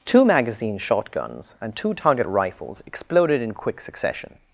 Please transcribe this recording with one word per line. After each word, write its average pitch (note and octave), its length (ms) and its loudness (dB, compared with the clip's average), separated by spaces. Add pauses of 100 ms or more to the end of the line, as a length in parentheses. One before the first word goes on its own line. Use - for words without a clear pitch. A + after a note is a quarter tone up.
Two C4 200 6
magazine A#2 520 2
shotguns C2 840 -4
and A2 140 -10
two G#3+ 180 -4
target C3+ 340 2
rifles F#2 580 -2
exploded D#3+ 560 0
in A2+ 120 -4
quick - 280 -6
succession. - 540 -8 (200)